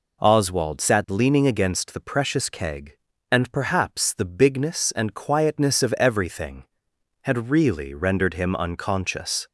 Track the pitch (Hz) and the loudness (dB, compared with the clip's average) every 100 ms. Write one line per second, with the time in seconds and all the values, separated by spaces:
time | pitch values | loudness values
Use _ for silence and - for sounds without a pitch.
0 | _ _ 104 110 92 90 78 73 - 107 | _ _ 6 6 4 -2 -4 -4 2 2
1 | 101 98 127 143 139 101 92 90 - - | 2 2 4 4 2 2 0 0 -6 -12
2 | - 143 139 139 - - 85 73 73 _ | -4 -4 -2 -4 -6 -6 -6 -6 -14 _
3 | _ _ _ 123 123 147 123 180 107 - | _ _ _ 0 0 -4 -2 -2 -2 -2
4 | - - 92 87 135 131 147 - - - | -6 -4 -6 4 4 4 -4 -4 -4 -2
5 | 110 - - 147 156 - 139 131 123 - | -4 -6 -2 0 0 2 0 2 0 2
6 | 127 104 87 - 76 67 - _ _ _ | 2 2 -2 -6 -10 -10 -20 _ _ _
7 | _ _ - 123 117 151 147 78 69 71 | _ _ -4 -2 0 2 2 0 -6 -2
8 | 92 95 92 80 90 92 85 87 - 95 | 0 2 0 0 -2 0 -4 -4 -2 -2
9 | 90 - - - - | -2 -8 -6 -8 -6